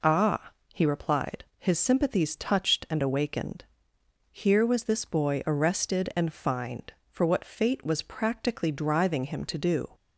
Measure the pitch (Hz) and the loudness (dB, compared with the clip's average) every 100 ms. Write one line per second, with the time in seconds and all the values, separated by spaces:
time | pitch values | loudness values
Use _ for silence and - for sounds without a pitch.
0 | 156 160 214 - - _ _ - 151 143 | 2 4 2 0 -8 _ _ 0 0 0
1 | - 147 - - - _ - - - 262 | 0 0 -2 -10 -18 _ -2 0 2 2
2 | 277 190 156 - - 196 - - - 156 | 2 0 -2 -4 -2 0 0 -2 -2 -2
3 | 139 135 147 - - - - _ _ _ | 0 0 -2 -4 -8 -10 -16 _ _ _
4 | _ _ _ - 202 202 233 247 - 220 | _ _ _ -2 2 4 4 0 0 -2
5 | - 160 147 143 - 147 160 190 - 185 | 0 0 0 0 0 2 2 0 -2 -2
6 | 185 - 170 - - 127 123 123 - - | 0 0 -2 -2 -2 -2 -4 -10 -12 -20
7 | _ - 165 180 - - 226 262 - 160 | _ -2 2 2 -2 -2 0 0 -2 -4
8 | - - 220 226 247 - 165 143 151 156 | -4 -4 -2 0 -4 -2 -4 -2 0 2
9 | 185 147 131 143 139 147 175 156 - - | 2 0 -2 -4 -6 -2 0 0 -2 -12
10 | _ | _